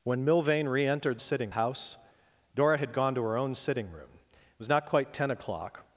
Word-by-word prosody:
When 125 +2 -1
Milvain 155 -2 +4
re 135 +1 +2
entered 140 -4 0
sitting 120 -9 -3
house, 115 +5 -3 0.6
Dora 150 +2 +5
had 140 -4 -4
gone 135 0 +1
to 125 - 0
her 110 0 -1
own 130 0 -1
sitting 120 - -3
room. 80 -2 -18 0.2
It - - -30
was 110 - -13
not 150 0 +3
quite 145 -3 +1
ten 140 -2 -1
o'clock. 125 - -7
135 Hz, 200 wpm, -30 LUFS, 120-145 Hz, 0.6 s, Dora